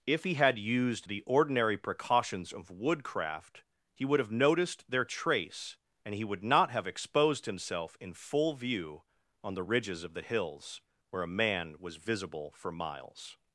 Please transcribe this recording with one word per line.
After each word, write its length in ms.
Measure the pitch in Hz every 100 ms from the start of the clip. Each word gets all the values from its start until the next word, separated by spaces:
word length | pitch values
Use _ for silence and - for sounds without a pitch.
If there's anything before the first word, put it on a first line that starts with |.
| -
If 160 | 156
he 100 | 190
had 240 | 147 139 117
used 520 | 104 123 123 110 95
the 140 | 101 -
ordinary 500 | 135 156 127 110 101
precautions 760 | - 92 - 120 - 98 85
of 180 | - 85
woodcraft, 920 | 92 131 165 - 98 80 78 - - _ _ _
he 120 | _ 135
would 140 | 147
have 120 | 110
noticed 540 | 113 139 165 175 - -
their 160 | 127
trace, 720 | 123 - 165 127 78 - - - _ _ -
and 80 |
he 100 | 104
would 200 | 110 98
not 260 | 104 147 175
have 180 | 120 92
exposed 580 | - - 143 156 135 -
himself 520 | 92 - 90 82 -
in 140 | 95
full 400 | 85 - 147 160
view 500 | 139 123 110 78 76 _ _ _ _
on 100 | 104
the 100 | 95
ridges 420 | 92 120 110 85
of 100 | 85
the 80 | 85
hills, 600 | - 113 85 71 - - _ _ _
where 140 | 92
a 40 | 85
man 480 | 95 110 95 82 76
was 160 | 90 80
visible 560 | 90 110 92 78 73
for 200 | - 92
miles. 680 | 82 82 71 65 - - - _